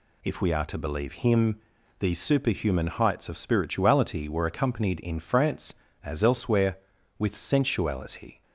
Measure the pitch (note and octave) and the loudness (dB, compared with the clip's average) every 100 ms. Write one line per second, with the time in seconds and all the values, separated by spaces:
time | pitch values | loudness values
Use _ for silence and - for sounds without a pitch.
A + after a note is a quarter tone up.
0 | _ _ G2 - F#2 D#2 D#2 D#2+ D2+ D2 | _ _ -6 -2 0 0 -2 -4 -4 -4
1 | C#2 - B2 A#2 A2+ G#2+ _ _ _ _ | -6 -2 2 4 2 -2 _ _ _ _
2 | F#2+ E2+ - D3 - G2 G#2+ F2+ E2 - | -2 0 2 2 2 0 0 2 0 2
3 | A2 F2+ - E2+ - A2+ D#2+ - G2 C#3+ | 0 0 -6 -6 0 0 0 2 4 4
4 | - D#2+ D2+ D#2+ E2 - C3 B2 G#2 E2+ | 0 -4 -4 -2 -2 0 -4 0 -2 -2
5 | - E2 - B2 D3+ - - - _ _ | -4 -6 0 2 2 -2 -10 -10 _ _
6 | - D#2 A2 B2 - G#2 F#2+ F#2 _ _ | -8 2 2 2 2 2 2 0 _ _
7 | _ _ G#2 - - C#3 C3 - D#2+ C2+ | _ _ -2 -2 0 2 2 0 -2 -4
8 | - - - - _ | -8 -12 -14 -20 _